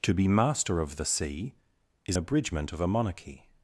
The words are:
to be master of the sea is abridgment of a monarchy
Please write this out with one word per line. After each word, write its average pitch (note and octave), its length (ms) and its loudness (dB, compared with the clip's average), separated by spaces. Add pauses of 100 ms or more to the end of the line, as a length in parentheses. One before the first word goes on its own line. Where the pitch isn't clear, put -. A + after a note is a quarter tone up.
to G2 120 4
be F#2+ 120 4
master G#2 520 2
of D2 160 -2
the D#2 100 -4
sea D#2+ 480 -4 (540)
is F2+ 100 0
abridgment F2 560 0
of D#2 80 -10
a F2 60 0
monarchy F#2 640 -4 (140)